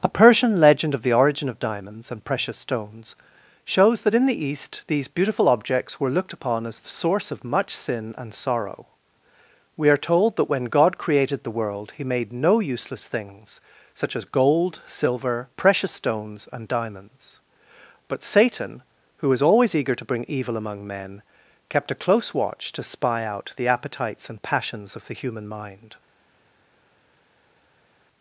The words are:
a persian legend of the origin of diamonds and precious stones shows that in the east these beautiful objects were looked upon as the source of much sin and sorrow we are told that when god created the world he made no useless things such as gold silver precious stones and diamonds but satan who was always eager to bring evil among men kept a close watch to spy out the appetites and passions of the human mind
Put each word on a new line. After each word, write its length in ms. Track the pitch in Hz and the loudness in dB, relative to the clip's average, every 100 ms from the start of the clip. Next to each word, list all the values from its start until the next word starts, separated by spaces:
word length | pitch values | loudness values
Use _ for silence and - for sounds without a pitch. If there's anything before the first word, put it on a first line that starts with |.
a 60 | - | 0
persian 500 | - 226 226 240 196 | 8 8 8 2 6
legend 360 | 151 143 156 | 6 6 0
of 80 | 135 | 0
the 100 | 123 | 2
origin 340 | 117 139 147 139 | 4 4 2 -6
of 120 | 113 | -4
diamonds 520 | 117 104 98 107 - | -4 -4 -10 -16 -12
and 140 | 113 | -12
precious 320 | - 131 - - | -6 -4 -4 -8
stones 580 | - 120 107 110 113 - _ _ _ _ | -6 -6 -6 -16 -20 -20 _ _ _ _
shows 380 | - - 208 233 | -2 4 6 6
that 140 | - | 2
in 100 | 226 | 4
the 200 | 269 202 | 2 0
east 360 | 143 143 - - - | -4 -6 -10 -16 -4
these 200 | 147 131 | -2 -2
beautiful 400 | - 196 - 180 | 0 0 4 4
objects 520 | 120 - 127 - - | 4 2 -2 -2 -4
were 100 | 135 | 0
looked 240 | 147 - | 0 -4
upon 320 | - 127 113 | -8 -4 -2
as 140 | 117 - | -4 -10
the 100 | - | -16
source 400 | - 165 196 - | -4 -2 -2 -4
of 140 | 117 | -10
much 320 | 120 151 - | -2 -2 -2
sin 400 | - - 120 110 - | -6 -4 -6 -6 -10
and 160 | 117 | -12
sorrow 540 | - - 120 101 - - _ _ _ _ _ _ _ _ - | -8 -2 -2 -4 -10 -20 _ _ _ _ _ _ _ _ 2
we 120 | 147 | 4
are 80 | 143 | 4
told 400 | - 170 220 - | 4 2 2 2
that 120 | 143 | 0
when 160 | 139 | 0
god 320 | 123 147 165 180 | 2 4 4 2
created 460 | - 147 135 139 | 0 2 2 -2
the 80 | 120 | -4
world 420 | 110 107 101 107 | -4 -4 -6 -10
he 80 | - | -10
made 280 | 131 127 107 | -4 -2 -4
no 280 | 123 151 226 | 0 2 2
useless 460 | 175 120 - 123 | 0 -6 -8 -12
things 560 | - 117 101 98 110 - _ _ _ | -6 -8 -8 -16 -20 -20 _ _ _
such 220 | - 143 | -8 -6
as 100 | 123 | -6
gold 560 | - 139 135 160 175 - - | -2 2 4 4 0 -4 -14
silver 640 | - 135 123 127 120 127 | -2 0 0 -2 -4 -6
precious 360 | - 190 190 185 | 2 2 4 -2
stones 580 | - 135 110 107 104 - | -4 -4 -4 -6 -12 -12
and 160 | 123 113 | -12 -4
diamonds 720 | 123 113 98 101 _ - - _ _ _ - - _ _ | -4 -4 -12 -20 _ -20 -20 _ _ _ -20 -20 _ _
but 160 | 135 | -8
satan 580 | - 202 240 - 104 123 _ _ _ _ | 2 4 4 0 -10 -10 _ _ _ _
who 120 | 139 | 0
was 120 | 123 | 4
always 340 | 147 220 240 | 4 6 4
eager 180 | 156 135 | 2 -2
to 120 | 120 | -4
bring 200 | 113 120 - | -4 -6 -4
evil 300 | 135 127 110 | -6 -4 -6
among 300 | 107 101 101 | -6 -8 -10
men 340 | 98 95 101 _ _ _ _ _ | -10 -12 -16 _ _ _ _ _
kept 220 | 147 - | -4 -4
a 40 | |
close 380 | 135 - 226 - | -6 2 2 0
watch 380 | 143 104 - - | -4 -4 -6 -12
to 100 | - | -10
spy 400 | - - 127 117 | -12 -4 -2 -2
out 300 | 110 101 - | -4 -6 -10
the 120 | - 120 | -4 0
appetites 600 | 120 143 - 117 110 - | 0 -2 -6 -6 -6 -14
and 120 | 110 | -14
passions 540 | - 139 - 113 101 | -2 -2 -2 -10 -12
of 100 | - | -16
the 80 | - | -14
human 340 | 107 131 113 104 | -8 -8 -8 -10
mind 480 | 107 104 98 110 - _ _ _ _ _ _ _ _ _ _ _ _ _ _ _ _ _ _ _ _ _ _ | -10 -12 -16 -20 -20 _ _ _ _ _ _ _ _ _ _ _ _ _ _ _ _ _ _ _ _ _ _